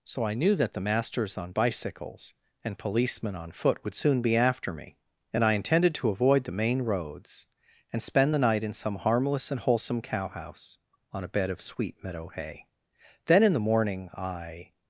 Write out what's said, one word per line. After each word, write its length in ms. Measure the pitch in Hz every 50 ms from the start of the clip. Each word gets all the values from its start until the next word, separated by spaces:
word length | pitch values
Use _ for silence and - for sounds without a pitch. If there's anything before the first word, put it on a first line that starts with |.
| _
So 220 | - - 135 117
I 80 | 107 107
knew 220 | 117 151 196 208
that 180 | 156 131 101 -
the 80 | 98
masters 560 | 95 104 107 113 113 - - 131 110 98 -
on 160 | 104 90 90
bicycles 840 | 92 107 117 123 113 - - 101 - - 78 82 - - - - _ _ _ _ _ _
and 160 | _ 110 98 -
policemen 560 | - 107 101 117 123 117 - - - 107 95
on 160 | 87 82 85
foot 320 | - - - 143 - -
would 120 | _ 104 -
soon 260 | - - 151 139 127
be 160 | 117 117 113
after 360 | 113 120 127 123 - - -
me, 240 | 82 76 - - _ _ _ _ _ _ _ _
and 120 | - 117 117
I 80 | 110
intended 420 | 110 101 101 - 160 170 175 175 156
to 140 | - - 113
avoid 360 | 98 98 123 135 139 139 127
the 80 | -
main 300 | 87 98 110 117 127 131
roads 640 | 123 117 104 92 82 76 76 82 - - - - - _ _ _ _ _ _ _ _ _
and 100 | - 113
spend 340 | - - _ 135 135 151 156
the 60 | 147
night 240 | 135 117 110 107 110
in 100 | 107 101
some 240 | - - 107 101
harmless 540 | 92 - 110 113 123 135 139 143 135 - -
and 80 | 139 120
wholesome 420 | - 139 120 117 - - 127 117
cowhouse 760 | - - - 101 95 92 - 87 80 80 78 - - - - _ _ _ _ _ _ _ -
on 100 | 98 92
a 60 | 87
bed 200 | - 104 95 92
of 120 | 92 -
sweet 420 | - - - - 110 90 - _ -
meadow 240 | 95 85 82 82
hay. 400 | 85 - 82 78 78 73 - _ _ _ _ _ _ _ _ _ - _ _ _
Then 160 | - 160 196 220
in 100 | 208 170
the 60 | 117
morning 500 | 104 107 113 113 110 104 95 92 92 90 -
I 580 | - 95 95 90 85 85 85 82 85 87 _ _ _ _